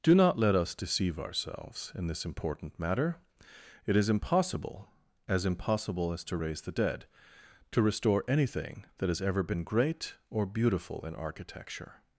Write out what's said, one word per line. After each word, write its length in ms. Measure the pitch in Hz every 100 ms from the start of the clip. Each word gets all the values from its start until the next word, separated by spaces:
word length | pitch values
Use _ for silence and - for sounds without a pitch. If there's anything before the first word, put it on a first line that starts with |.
Do 120 | -
not 240 | 185 180 113
let 160 | 110
us 180 | 95 85
deceive 460 | - 90 - 92 76
ourselves 720 | - - - - - - -
in 140 | - 85
this 180 | 80
important 540 | 87 - 80 73 78 -
matter; 380 | 82 95 160 170 _ _ - - - -
it 100 | -
is 140 | 101 104
impossible, 800 | 104 - 180 180 90 - - - _ _ _ -
as 180 | 95
impossible 680 | 95 90 - 107 - 90 85
as 120 | 85
to 140 | - 87
raise 260 | 80 80
the 100 | -
dead, 320 | 87 98 64 - _ - - - - _
to 100 | -
restore 420 | 107 - 113 101 -
anything 600 | 143 135 - - - - -
that 100 | 92
has 100 | 87
ever 240 | 95 92
been 200 | 85 87
great 520 | 82 107 143 160 - - _
or 160 | 110 98
beautiful 600 | 107 120 90 - 80 82
in 100 | 50
architecture. 800 | 78 - - - - - - - _